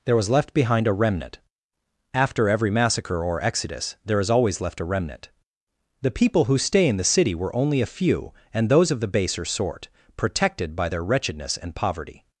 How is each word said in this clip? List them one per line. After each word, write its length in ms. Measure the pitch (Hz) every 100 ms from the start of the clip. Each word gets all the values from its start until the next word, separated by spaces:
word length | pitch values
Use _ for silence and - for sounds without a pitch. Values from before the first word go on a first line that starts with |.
There 100 | -
was 140 | 117 101
left 240 | 135 -
behind 340 | 160 117 113 110
a 60 |
remnant 460 | 95 110 90 67 - _ _ _ _ _ _ _
after 360 | 131 135 - 104
every 200 | 104 110
massacre 540 | 110 117 - - 87
or 180 | 87 85
exodus 540 | 110 - 80 65 - -
there 140 | 104 104
is 100 | 98
always 300 | 120 113 90
left 220 | 90 -
a 40 |
remnant. 440 | 85 95 80 58 - _ _ _ _ _ _ _
The 100 | 131
people 340 | - 240 180
who 120 | 120 135
stay 300 | - 196 170
in 100 | 98
the 60 |
City 300 | 92 - 135
were 220 | 82 90
only 260 | 120 143 139
a 40 |
few 480 | 107 - 180 82 - _ _
and 140 | 113 113
those 240 | 143 180
of 80 | 131
the 80 | 107
baser 380 | 101 90 -
sort, 420 | 85 - 90 - - _ _ -
protected 580 | 113 - 190 - 85
by 140 | 82 85
their 140 | 85
wretchedness 540 | 87 131 - 78 71 -
and 180 | 87
poverty. 500 | - 101 85 71 - _ _